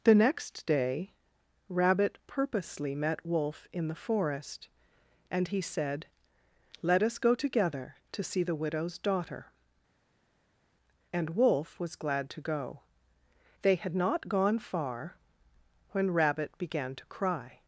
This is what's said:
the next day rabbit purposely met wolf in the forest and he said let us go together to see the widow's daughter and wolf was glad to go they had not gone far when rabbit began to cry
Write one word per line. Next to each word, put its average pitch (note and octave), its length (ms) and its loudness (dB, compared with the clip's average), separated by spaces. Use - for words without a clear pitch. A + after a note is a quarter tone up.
the A3 120 10
next - 500 2
day C#3+ 480 0
rabbit F#3 560 2
purposely F3 720 -4
met D3+ 300 -2
wolf D#3 460 -2
in E3+ 160 -4
the D#3+ 80 -4
forest D#3 720 -4
and F3+ 200 0
he G3 120 -2
said D3 460 -4
let F3+ 220 4
us A#3 160 -2
go A#3+ 160 4
together F3 640 -2
to G3+ 120 -6
see - 180 -2
the E3+ 140 0
widow's D#3 420 -4
daughter F3+ 540 -2
and E3+ 180 -2
wolf E3+ 500 2
was E3+ 160 -6
glad C#3 340 -2
to - 100 -10
go C#3 420 -6
they F#3+ 120 6
had F3+ 220 -4
not F#3+ 320 0
gone G#3 320 2
far C#3 560 -6
when G3 220 0
rabbit D#3 460 2
began C#3 360 -4
to - 120 -14
cry D#3+ 600 -6